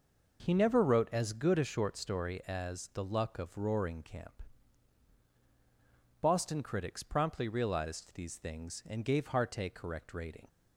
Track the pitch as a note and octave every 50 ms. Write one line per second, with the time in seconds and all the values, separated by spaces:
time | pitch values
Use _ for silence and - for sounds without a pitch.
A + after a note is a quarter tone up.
0 | _ _ _ _ _ _ _ _ - F3 F3 F#3 G#3 A3+ A#3+ B3 G3+ C#3 A#2 A2+
1 | A2+ - - A#2 A#2 G#2+ A2 A2+ C#3 E3+ F#3 E3 C#3 - - A#2+ G#2+ G2 - -
2 | - - G2+ F2+ F2 F2 F#2 - - - F#2+ F#2 F2+ F2+ F2+ F2+ - - _ G2+
3 | G2 F#2+ G#2+ A2 A2+ A2 - - F2+ E2 - G2+ G2+ G#2+ G#2+ G#2+ G2 E2+ E2 D#2+
4 | D#2 - - E2+ E2+ - _ - - - - - _ - _ _ _ _ _ _
5 | _ _ _ _ _ _ _ _ _ _ _ _ _ _ _ _ _ _ _ _
6 | _ _ _ _ - D#3 F3 F#3 - - D#3 D3+ C3 - - G2+ F2 - _ -
7 | - - - D3 D#3 D#3+ - - B2+ A2 G#2 A#2+ A#2+ G#2+ F#2 D#2+ D#2 D#2+ D#2 -
8 | - - _ - F2 E2 - - - E2+ D#2+ D#2+ E2 E2 - - - E2+ G#2+ A2+
9 | G#2+ C3 C3+ D3+ C#3 - - B2+ A#2+ - - - F#2+ F2 - - - F2 E2 D#2
10 | - - - F2 E2 D#2+ D2 - - - _ _ _ _ _